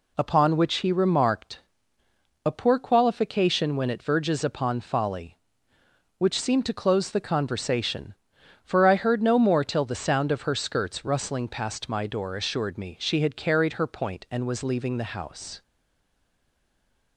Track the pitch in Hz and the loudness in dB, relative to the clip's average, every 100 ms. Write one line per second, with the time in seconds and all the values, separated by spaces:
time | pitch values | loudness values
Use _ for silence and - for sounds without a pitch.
0 | _ - - 156 151 160 165 - 185 180 | _ -6 2 4 4 4 0 0 0 2
1 | 190 160 123 107 - - _ _ _ _ | 2 4 4 2 -6 -20 _ _ _ _
2 | _ _ _ _ 156 - 240 262 - 233 | _ _ _ _ -4 0 2 2 4 4
3 | 240 - 220 208 180 - 151 139 131 113 | 4 2 -2 2 2 2 0 0 -2 -2
4 | - 151 156 151 143 - 127 120 - 127 | 0 0 0 -2 -2 -2 -2 -2 -2 -2
5 | 107 92 85 _ _ _ _ _ _ _ | 0 -4 -10 _ _ _ _ _ _ _
6 | _ _ 190 - - 262 - 202 196 190 | _ _ 0 0 0 0 0 -2 2 2
7 | 180 202 - 156 139 120 - 123 110 - | 0 -6 -2 -2 0 -4 -2 -2 -2 -8
8 | - - _ _ - _ _ 185 185 190 | -12 -20 _ _ -20 _ _ 4 6 6
9 | 226 233 226 240 220 160 143 160 127 120 | 2 2 4 4 6 4 2 -2 -2 -2
10 | - 139 143 143 - 135 - 131 95 - | 0 0 0 -2 -2 -4 -2 -4 -4 -6
11 | 135 139 - 135 120 - 110 - - 107 | -4 -4 -4 -6 -6 -6 -6 -6 -6 -4
12 | 107 110 95 95 - 131 104 95 95 85 | -4 -4 -6 -4 -4 -4 -4 -6 -10 -8
13 | - 156 151 - - 156 160 - 160 - | -4 0 -2 -2 0 2 0 -2 -6 -4
14 | 110 87 - 120 123 123 131 123 123 123 | -6 -6 -8 -6 -4 -4 -4 -2 -2 -4
15 | 110 104 78 - - - _ _ _ _ | -6 -8 -10 -12 -16 -16 _ _ _ _
16 | _ _ _ _ _ _ _ _ _ _ | _ _ _ _ _ _ _ _ _ _
17 | _ | _